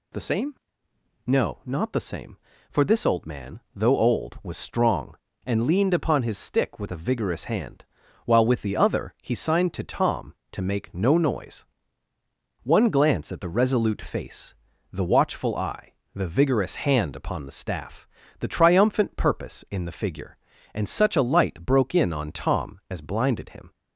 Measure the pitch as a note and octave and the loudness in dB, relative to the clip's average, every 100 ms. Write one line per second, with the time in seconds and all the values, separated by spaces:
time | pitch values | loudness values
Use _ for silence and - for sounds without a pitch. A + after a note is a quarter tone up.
0 | _ - - D#3 C#4+ - _ _ _ _ | _ -6 -2 -2 -2 -8 _ _ _ _
1 | _ _ - C3+ F2+ A#1+ B2+ C#3 G#3+ - | _ _ 0 2 2 -4 -6 -4 -2 -2
2 | - D#2+ G#1+ - _ _ _ - C#3+ A3 | -4 -6 -10 -20 _ _ _ 0 4 4
3 | - F2+ - C#2+ B2 - _ G#2 A2 C3+ | 2 0 -4 -10 -12 -14 _ 0 2 4
4 | A#2 G2 A#1 - - E2 - - A#2+ F2 | 2 2 -4 -10 -8 -6 -4 0 2 2
5 | B1 - _ _ - A2+ B2 F#3 G3 E3+ | -4 -18 _ _ -2 0 2 2 2 0
6 | - D3 A#2 G#2 - A3+ - - G#2 E2 | 2 0 0 -4 -2 -2 -2 -6 -8 -4
7 | F2 B2 G2+ E2 - A2 C2 - - _ | -2 0 0 -2 -4 -4 -6 -14 -20 _
8 | _ _ - A2+ A2+ B2 G2+ F#2+ G3+ A2+ | _ _ 2 4 4 2 0 2 2 2
9 | A1 _ - A#2+ - E3 F3+ - - - | -4 _ -6 -2 0 2 0 -2 -8 -2
10 | F#3 C#2 B1 - _ - F#2 G2+ - E2+ | 0 0 -8 -20 _ -4 -2 -2 -4 0
11 | A2 E3+ D#3+ C#2 G1+ - - _ _ _ | 2 4 2 -2 -8 -16 -16 _ _ _
12 | _ _ _ _ _ _ A#2+ E3+ A#3 C#3 | _ _ _ _ _ _ 0 2 4 4
13 | D3+ F#2+ - F2 F2+ F#2+ B2+ B2+ A2+ G#2 | 4 2 -2 -6 -4 0 2 2 0 -2
14 | - G#2 B1 - - _ _ _ _ F#2 | -6 -8 -6 -8 -10 _ _ _ _ -4
15 | F2+ B2 D3+ - A#2+ - F2+ - - _ | 2 2 2 -2 -2 -2 -4 -6 -14 _
16 | _ G2+ F2+ F#2 C#3+ A#2+ F2+ - C#3+ C3 | _ -6 -2 2 2 2 0 -2 0 2
17 | E2 - - F2 C#2 - - F2 C#2+ - | 0 -4 -8 -6 -6 -6 -4 -6 -8 -18
18 | _ _ - _ A2+ - E3 F3+ G#3 - | _ _ -20 _ -8 4 6 6 4 2
19 | G3+ - D#3 - C2+ - - G2 F2 - | -2 2 2 0 -6 -8 -6 -4 -4 -4
20 | G2 D#2 A1 _ _ _ _ G#2 G#2 - | -6 -4 -14 _ _ _ _ -4 -2 2
21 | G#3+ D3+ B2 E3 G#2+ - E2 C3+ C3 F3+ | 2 2 2 2 2 -2 2 2 4 2
22 | G2+ D#2 D2+ - E3 A2 A1 - _ E2+ | 2 0 -4 -4 0 0 -2 -12 _ -10
23 | D2+ G#2 C3 A2+ - - - _ _ | -4 -2 0 -2 -6 -16 -20 _ _